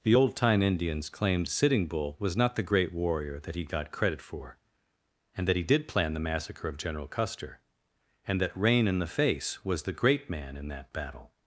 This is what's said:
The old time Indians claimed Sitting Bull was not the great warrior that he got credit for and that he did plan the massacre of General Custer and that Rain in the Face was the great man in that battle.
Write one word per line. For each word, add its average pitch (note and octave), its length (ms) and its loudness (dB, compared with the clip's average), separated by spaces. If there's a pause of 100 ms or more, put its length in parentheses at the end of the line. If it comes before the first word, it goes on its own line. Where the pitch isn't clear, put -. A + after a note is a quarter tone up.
The A2+ 120 8
old B2+ 220 6
time A2 260 4
Indians E2+ 480 0
claimed F2+ 400 0
Sitting B2+ 380 2
Bull D2+ 320 -4
was F#2+ 180 -2
not A#2+ 180 2
the G#2+ 80 -2
great F#2 300 2
warrior D#2 480 -2
that D2+ 140 -8
he E2+ 100 -4
got D2+ 260 -6
credit F2 300 -2
for - 360 -12 (760)
and F#2 120 0
that F#2 80 4
he F2+ 80 0
did D3+ 240 2
plan D#2+ 260 0
the D#2+ 60 -4
massacre D#2+ 480 -4
of D2 100 -6
General D#2 300 -6
Custer - 520 -6 (680)
and F#2+ 140 0
that F2+ 160 -2
Rain A2+ 320 4
in F#2 120 2
the F2 80 -2
Face F2+ 580 -2
was F#2 200 -2
the F#2+ 80 -4
great C3+ 380 0
man C#2+ 260 -6
in C#2+ 120 -8
that C#2 240 -10
battle. C#2+ 400 -10 (140)